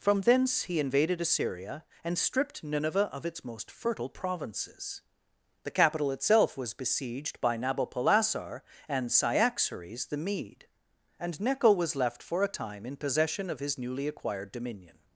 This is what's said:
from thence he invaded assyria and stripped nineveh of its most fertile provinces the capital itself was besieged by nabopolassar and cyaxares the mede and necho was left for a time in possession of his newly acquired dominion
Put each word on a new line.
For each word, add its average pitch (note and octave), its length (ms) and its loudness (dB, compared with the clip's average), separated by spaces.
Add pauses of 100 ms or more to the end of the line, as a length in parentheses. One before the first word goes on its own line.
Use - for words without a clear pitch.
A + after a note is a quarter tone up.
from G3+ 200 4
thence B3+ 420 4
he E3+ 160 0
invaded D3 420 2
assyria A2 640 -2 (180)
and E3+ 140 0
stripped - 460 -2
nineveh D#3 480 0
of C3+ 120 -8
its - 220 -6
most A#2 240 -8
fertile D#3+ 400 -4
provinces - 920 -6 (600)
the - 80 -4
capital D3+ 420 2
itself F#3+ 460 4
was B2 160 -4
besieged C3 640 -6
by A#2+ 160 2
nabopolassar B2+ 1040 0 (280)
and B2+ 220 0
cyaxares B2 960 0
the D3 100 -2
mede E3 480 -6 (540)
and E3+ 200 -4
necho B3 320 4
was F3 240 2
left B2+ 280 0
for F3+ 200 0
a G3 40 2
time G#2 360 -6
in C3+ 140 -8
possession D#3 540 0
of C3+ 80 -6
his C#3+ 180 -4
newly B2+ 300 -4
acquired G#2 440 -4
dominion A2+ 500 -8 (140)